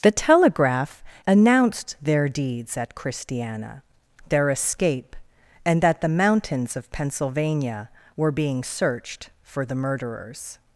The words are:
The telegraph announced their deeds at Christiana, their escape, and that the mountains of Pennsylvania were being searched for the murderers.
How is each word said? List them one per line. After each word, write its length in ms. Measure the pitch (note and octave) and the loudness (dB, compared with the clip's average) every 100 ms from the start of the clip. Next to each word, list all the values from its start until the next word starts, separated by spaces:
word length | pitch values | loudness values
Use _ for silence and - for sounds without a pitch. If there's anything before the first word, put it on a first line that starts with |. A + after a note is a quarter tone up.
The 100 | G#3 | 4
telegraph 880 | G#3+ - E4+ E4+ - C3+ B2+ C#3 - - - - | 2 4 6 6 4 2 2 -4 -8 -20 -6 4
announced 680 | G3+ A3 B3+ B3 - - - | 6 6 6 2 -2 -14 -6
their 260 | D3 D3+ C#3+ | 0 2 2
deeds 480 | C3+ C3+ A#2+ A2+ C#3 | -2 -4 -6 -8 -8
at 200 | A#2 - | -8 -8
Christiana, 880 | C#3 - - B2+ A2+ A2 A2 C3+ _ _ _ _ - | -8 -8 -8 -6 -6 -8 -10 -16 _ _ _ _ -2
their 220 | D3 C#3+ | 2 2
escape, 640 | C3 - - F3+ C3 - - - _ _ _ | 0 -4 0 0 0 -6 -18 -18 _ _ _
and 160 | F3 E3 | 0 4
that 200 | E3+ D#3+ | 4 2
the 80 | E3 | 0
mountains 640 | E3 G3+ A3 - C3+ A#2+ C3 | 2 2 2 0 -4 -4 -8
of 140 | - | -10
Pennsylvania 1000 | - C#3+ - C#3 C3+ D#3 D3+ B2+ G#2+ G#2+ - _ - | -6 -4 -2 -4 -2 0 0 -2 -6 -12 -20 _ -2
were 160 | D#3 | -2
being 320 | C#3+ D3 B2+ | 0 -2 -2
searched 680 | - - D#3+ A#2+ - - - _ | -6 -2 -2 -2 -10 -16 -18 _
for 220 | _ C#3+ B2+ | _ -8 -4
the 100 | C3 | -4
murderers. 800 | C3+ C3+ A#2+ A2+ A2 - - - _ | -4 -4 -6 -10 -12 -16 -16 -18 _